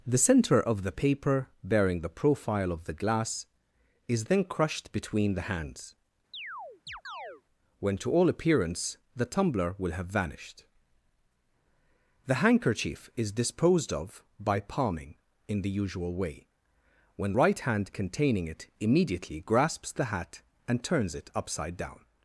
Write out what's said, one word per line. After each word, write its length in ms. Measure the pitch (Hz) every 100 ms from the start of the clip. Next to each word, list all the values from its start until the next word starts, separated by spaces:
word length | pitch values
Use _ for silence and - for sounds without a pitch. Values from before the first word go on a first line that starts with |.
The 120 | - 123
center 420 | - 269 - 120
of 220 | - 104
the 100 | 95
paper 600 | - 143 139 147 135 131 _
bearing 400 | 95 107 95 87
the 140 | 82
profile 560 | - 147 139 - 104 92
of 140 | 82
the 80 | -
glass 540 | 82 101 113 113 - - _ _ _ _ _ -
is 180 | 117
then 200 | 110 196
crushed 480 | 190 - 156 - -
between 420 | 104 - 107 104
the 160 | 90 85
hands, 440 | 90 73 64 - _ _ _ _ - - 1077 679 392 - 1077 - 784 - - _ _ _ _
when 180 | 98 98
to 140 | 123
all 160 | 156 180
appearance 720 | - 160 143 85 90 - - _ 120
the 100 | 120
tumbler 500 | - 190 107 87 98
will 140 | 90
have 160 | 85 90
vanished. 560 | 101 87 - - - _ _ _ _ _ _ _ _ _ _ _ _ _ _ _ _ -
The 160 | 131
handkerchief 680 | 214 240 135 110 82 - - -
is 160 | 107
disposed 600 | 104 117 - 170 180 -
of 300 | 76 87 - _ -
by 220 | 104 101
palming 540 | - - 123 80 71 - _ _ -
in 140 | 104
the 80 | 98
usual 460 | 98 98 92 87 87
way, 320 | 87 - _ _ _ _ _ _ _ -
when 180 | 101
right 260 | 101 170 202
hand 320 | - 107 98
containing 560 | - 95 - 147 104 80
it 220 | 78 - _
immediately 640 | 107 156 165 85 - 78
grasps 500 | - 113 156 - -
the 200 | - 127
hat 320 | 92 - - _ _ -
and 120 | 120
turns 360 | - 165 95 73
it 120 | -
upside 420 | 107 - - 80 90
down. 280 | 87 - _ _